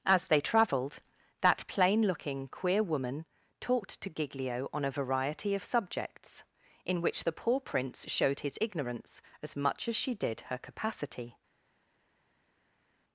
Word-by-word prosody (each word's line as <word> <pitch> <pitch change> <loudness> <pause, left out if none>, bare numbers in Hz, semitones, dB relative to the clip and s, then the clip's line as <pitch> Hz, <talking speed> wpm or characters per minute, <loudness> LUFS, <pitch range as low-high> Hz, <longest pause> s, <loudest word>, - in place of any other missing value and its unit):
As 190 -2 +6
they 150 -2 +5
travelled, 145 - +3 0.4
that - - +5
plain 200 +4 +4
looking, 140 -8 -1
queer 190 +8 +1
woman 150 -4 -2 0.4
talked 245 -5 0
to 195 - -4
Giglio 135 -5 -3
on 150 -1 -1
a 140 - +1
variety 140 +7 0
of 200 - -3
subjects, 235 -7 -2 0.4
in 180 -2 0
which 170 - +1
the 165 - +1
poor 240 +9 +1
Prince 130 - -2
showed 140 +1 +2
his 145 -2 -1
ignorance 150 - -3 0.2
as - - -2
much 140 +7 0
as 230 - 0
she 255 - +2
did 115 - -2
her 125 - -5
capacity. 135 - -5
150 Hz, 140 wpm, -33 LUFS, 135-200 Hz, 0.4 s, As